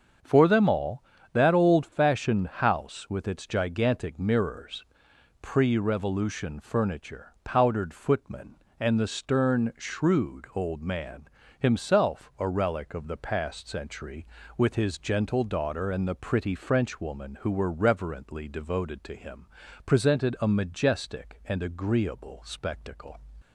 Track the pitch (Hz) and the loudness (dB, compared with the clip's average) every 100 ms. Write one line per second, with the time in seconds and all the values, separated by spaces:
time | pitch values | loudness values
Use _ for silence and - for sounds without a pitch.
0 | _ _ - 135 165 214 190 80 73 117 | _ _ 4 6 8 6 6 2 -2 -6
1 | _ _ _ 120 147 175 175 165 - - | _ _ _ 4 6 6 6 6 2 2
2 | 147 127 - 110 90 - 120 82 71 - | 4 4 0 0 -2 0 0 0 -4 -18
3 | - 98 98 90 - 101 90 87 117 120 | -6 -4 -4 -6 -4 -2 -2 0 0 0
4 | 90 76 95 117 90 - - - _ _ | -6 -4 0 2 0 -6 -14 -16 _ _
5 | _ _ _ _ - 135 127 117 104 107 | _ _ _ _ -2 2 4 2 0 0
6 | 98 98 104 - 85 73 - 117 104 78 | -2 0 -2 -4 -8 -10 -4 0 0 -4
7 | - 67 - _ - 123 123 110 85 - | -12 -18 -18 _ -2 2 2 2 -4 -6
8 | - 139 - 65 - - _ _ 113 113 | 0 0 -2 -14 -14 -20 _ _ 0 2
9 | 107 - - 131 131 123 117 - - - | 0 -4 -2 2 2 2 0 -4 -12 0
10 | 156 180 90 65 - 95 90 80 82 90 | 2 2 0 -8 -8 -6 -4 -4 -4 -6
11 | 69 73 73 _ - _ 127 113 - 202 | -6 -14 -20 _ -20 _ 2 2 4 2
12 | 123 - - _ 95 92 92 80 76 87 | 2 -2 -18 _ -2 0 0 -2 -8 -10
13 | 76 - - 101 78 - - 85 69 - | -8 -10 -4 -4 -4 -8 -10 -10 -8 -12
14 | - 73 - - - - 120 - 104 - | -12 -14 -16 -20 -14 0 0 2 -2 -2
15 | - 104 104 127 113 92 76 76 98 92 | -2 0 0 -2 -2 -2 -2 -2 -2 0
16 | 92 90 - 117 101 92 - 127 120 - | -2 -4 -2 0 0 -6 0 0 0 -4
17 | 80 71 69 69 107 98 92 80 113 104 | -10 -8 -12 -6 -4 0 -2 2 2 2
18 | 87 69 69 78 76 78 78 92 87 73 | -4 -8 -10 -12 -10 -10 -2 -2 -2 -8
19 | - 71 - 62 - - - - - 135 | -12 -14 -14 -16 -20 -20 -20 -20 0 2
20 | 139 143 127 - 107 101 92 85 139 120 | 4 2 -2 0 2 2 0 0 0 0
21 | - 65 - - - 95 90 85 98 117 | -6 -12 -14 -18 -6 -4 -4 -4 0 0
22 | 95 65 - - - - 82 73 - - | 0 -6 -14 -18 -16 -8 -8 -8 -12 -14
23 | - - - - - | -18 -18 -20 -20 -20